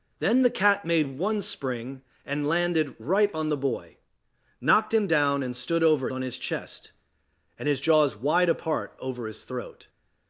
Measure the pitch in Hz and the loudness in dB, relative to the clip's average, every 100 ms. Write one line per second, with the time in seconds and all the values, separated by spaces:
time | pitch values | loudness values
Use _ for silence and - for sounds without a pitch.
0 | _ _ 165 254 254 247 202 202 165 165 | _ _ 0 4 2 4 2 2 2 2
1 | 143 135 196 214 - - 135 120 120 135 | 2 -2 -2 0 -2 -2 -4 -2 -6 -10
2 | _ _ - 147 143 170 175 160 147 - | _ _ -6 -2 0 0 2 0 0 -4
3 | 113 196 208 160 156 147 135 107 85 - | -2 2 2 0 -2 0 0 -2 -8 -20
4 | _ _ _ _ _ _ 131 202 208 220 | _ _ _ _ _ _ 2 2 2 0
5 | 196 156 143 143 127 123 - 165 160 147 | 2 2 2 0 -2 -6 -2 2 4 2
6 | 131 131 131 - - 156 87 - - _ | 0 -4 -4 -4 -4 -4 -6 -12 -14 _
7 | _ _ _ _ _ - 135 139 156 156 | _ _ _ _ _ -6 -2 0 4 4
8 | 147 104 131 170 180 156 165 135 104 - | 4 0 0 2 2 0 0 -2 -4 -6
9 | 131 123 113 104 - 127 90 - - _ | -6 -4 -6 -6 -6 -6 -8 -14 -20 _
10 | _ _ | _ _